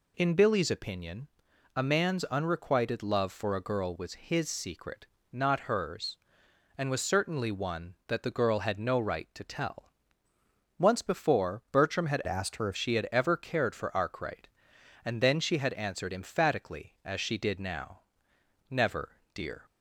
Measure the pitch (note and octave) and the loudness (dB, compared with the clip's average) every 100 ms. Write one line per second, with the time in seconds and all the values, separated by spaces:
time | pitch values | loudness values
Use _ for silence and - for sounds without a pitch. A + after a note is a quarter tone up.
0 | _ - F3 E3+ G#3+ G#3+ D#3+ G#2 - F#2 | _ 0 2 6 6 6 2 0 -2 -6
1 | E2+ G2 C#3+ _ _ _ _ - C3+ D3+ | -8 -10 -12 _ _ _ _ -2 2 2
2 | F3+ F#3 - C3 D#3+ E3+ - C3 A#2 A#2 | 2 0 -2 -2 0 -2 2 2 2 -2
3 | G#2 G2+ F#2+ - G#2 G2 - G#2 F#2 F2 | 2 2 2 -2 -2 -2 -2 -2 -2 -4
4 | F2+ - - E3 D#3 - - - - - | -10 -10 -2 -2 -2 -6 -8 -10 -12 -14
5 | - _ _ B2 C3+ C#3 - G#2+ D#2 F#2+ | -20 _ _ -2 0 0 -2 -4 -4 -8
6 | - - _ _ _ _ _ - C3+ C3 | -10 -10 _ _ _ _ _ -8 -4 -2
7 | - F#3+ F#3+ D3+ A#2 G2 F#2+ E2 F2 - | 2 0 0 -4 -2 -2 -4 -6 -10 -18
8 | - A2+ B2+ - A#2 G#2+ G#2 G2+ A2+ B2+ | -6 -4 -2 2 2 2 0 -2 0 0
9 | G#2 D#2+ - - - - B2+ - _ _ | 0 -4 -6 -16 -12 -6 -6 -8 _ _
10 | _ _ _ _ _ _ _ _ F3+ A#3 | _ _ _ _ _ _ _ _ 4 4
11 | - F3+ - B2 F#2 G#2+ _ C3+ D3+ - | -2 0 4 4 4 -4 _ 4 4 2
12 | E3 C#3 F2+ F#2 F#2+ - G#2+ - - A2+ | 0 -2 -2 -2 -4 -2 -4 -2 0 0
13 | G2+ A#2+ C3 E3+ - E3 A#2+ - - F#2+ | 2 2 2 -2 -2 -2 -2 -2 -4 -2
14 | F2 - - - - _ _ - - - | -2 -4 -10 -10 -18 _ _ -20 -20 -10
15 | A#2 A#2 B2 D#3 - D#3+ C3 - G#2 F#2 | -6 2 4 4 0 0 -2 -2 -6 -4
16 | F#2 F#2 - - D#3+ A2 - D2+ - _ | -6 -8 -6 0 2 0 -8 -12 -12 _
17 | - G2 - A2 G#2+ F#2 F#2+ D#2+ - F#2+ | -8 -6 -2 -2 -2 -2 -6 -6 -8 -16
18 | _ _ _ _ _ _ _ B2+ G#2+ D#2+ | _ _ _ _ _ _ _ 0 0 0
19 | - _ _ - D#2 A1+ - _ | -10 _ _ -8 -8 -8 -16 _